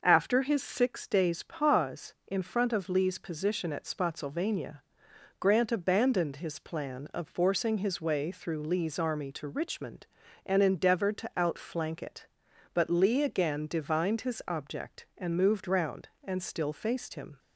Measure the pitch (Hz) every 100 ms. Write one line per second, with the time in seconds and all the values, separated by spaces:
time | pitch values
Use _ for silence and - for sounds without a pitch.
0 | - 165 - 247 262 285 - - 247 -
1 | - 196 180 170 - - 302 214 135 143
2 | - _ _ 190 185 233 240 220 185 185
3 | 185 180 - 151 196 214 170 147 - -
4 | 175 - 143 156 202 202 135 139 _ _
5 | _ - - _ 190 220 233 220 170 185
6 | 262 226 156 135 160 - - 160 139 127
7 | 147 - 160 - 180 196 226 220 196 -
8 | 160 147 156 - - 156 151 180 160 160
9 | 165 151 139 - 147 185 330 - 123 120
10 | - _ - - - 196 196 190 180 180
11 | 202 208 - - 175 - - 170 160 160
12 | - - - _ _ _ _ 175 170 170
13 | 190 254 285 202 170 147 151 165 139 160
14 | 180 220 254 233 - 165 139 147 - -
15 | - - 175 170 190 214 - 185 156 -
16 | - _ 247 185 - - 147 151 214 247
17 | - 156 127 143 _